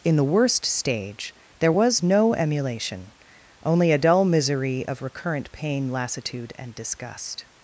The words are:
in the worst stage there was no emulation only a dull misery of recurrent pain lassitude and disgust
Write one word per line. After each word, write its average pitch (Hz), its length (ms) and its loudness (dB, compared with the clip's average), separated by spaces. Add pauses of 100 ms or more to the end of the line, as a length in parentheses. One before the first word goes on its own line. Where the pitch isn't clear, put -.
in 165 120 4
the 147 80 4
worst 208 420 2
stage 104 680 -4 (240)
there 165 120 4
was 220 320 2
no 208 320 4
emulation 127 800 -4 (520)
only 170 280 4
a 147 60 4
dull 170 260 6
misery 135 640 0
of 135 140 -8
recurrent 143 500 -6
pain 139 380 -4
lassitude 123 680 -8
and 120 180 -14
disgust - 720 -12 (200)